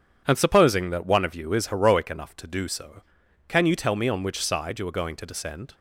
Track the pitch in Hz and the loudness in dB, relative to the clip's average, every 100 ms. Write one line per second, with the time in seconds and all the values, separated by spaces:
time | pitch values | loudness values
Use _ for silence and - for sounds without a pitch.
0 | _ _ - 135 170 202 156 98 90 87 | _ _ 0 2 6 6 6 4 -2 -4
1 | 90 101 87 82 80 113 104 98 107 90 | 2 2 2 -6 -4 -4 -2 2 4 4
2 | - 78 76 - 85 92 87 - 80 - | 0 -12 -12 -16 -10 -8 -6 -8 -12 -20
3 | _ _ _ _ _ 170 170 180 117 104 | _ _ _ _ _ 2 2 2 0 0
4 | 123 95 95 - - 82 80 110 92 92 | -2 -2 -4 -4 -4 -4 -6 -8 -6 -4
5 | 85 - 87 - 82 78 113 _ | -6 -8 -12 -10 -10 -12 -16 _